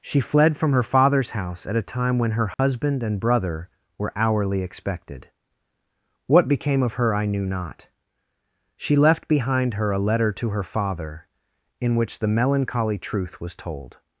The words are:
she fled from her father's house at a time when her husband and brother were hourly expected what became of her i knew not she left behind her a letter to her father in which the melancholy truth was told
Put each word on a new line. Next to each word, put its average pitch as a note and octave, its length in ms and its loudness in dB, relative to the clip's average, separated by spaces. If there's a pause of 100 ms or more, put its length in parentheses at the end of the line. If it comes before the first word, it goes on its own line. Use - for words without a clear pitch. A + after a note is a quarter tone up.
she - 180 0
fled D3 380 4
from D3 160 2
her B2+ 100 2
father's C3+ 480 2
house F2+ 360 -6
at G#2+ 80 -4
a A2+ 80 0
time B2 340 -2
when A#2 140 0
her A2 160 0
husband C3+ 560 -2
and G#2+ 160 -2
brother F#2 500 0 (300)
were G#2 160 -2
hourly G2+ 480 0
expected E2 640 -8 (1000)
what D#3 220 6
became C#3 340 0
of B2 140 0
her A#2 180 0
i G#2 140 0
knew G2+ 180 0
not F#2 420 -6 (880)
she - 180 0
left D3+ 320 4
behind B2+ 480 0
her G#2 160 0
a G2 80 0
letter G#2+ 320 2
to A2 180 -4
her G#2 140 -4
father E2 640 -4 (520)
in A#2+ 160 0
which A#2 220 -2
the G#2+ 100 -2
melancholy A#2 720 0
truth F#2+ 420 -4
was F2 140 -8
told C#2+ 460 -10 (200)